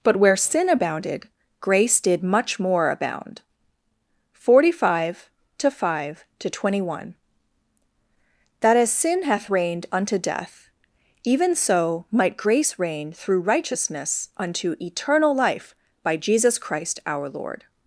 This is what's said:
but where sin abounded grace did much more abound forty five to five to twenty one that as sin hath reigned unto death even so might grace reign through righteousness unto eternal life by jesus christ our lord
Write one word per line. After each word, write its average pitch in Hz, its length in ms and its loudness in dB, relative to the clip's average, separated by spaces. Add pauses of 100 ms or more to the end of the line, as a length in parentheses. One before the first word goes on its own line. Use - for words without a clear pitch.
but 208 140 4
where 196 180 6
sin 339 340 0
abounded 165 580 -2 (320)
grace 190 400 2
did 175 240 2
much 202 360 0
more 180 300 2
abound - 520 -8 (920)
forty 294 540 4
five 170 420 -2 (300)
to 277 120 2
five 156 540 -6 (140)
to 190 100 -6
twenty 196 420 -4
one - 220 -12 (1500)
that 226 160 6
as 233 140 4
sin 359 320 0
hath 214 300 -2
reigned 175 420 -2
unto 190 280 -2
death - 500 -8 (540)
even 320 320 2
so 170 560 0
might 208 240 2
grace 247 420 0
reign 156 340 -6
through 185 280 -2
righteousness 202 880 -4 (100)
unto 175 420 -4
eternal 294 540 0
life 220 400 -2 (300)
by 160 120 0
jesus 226 440 2
christ 160 440 -8
our 143 240 -6
lord - 360 -10 (220)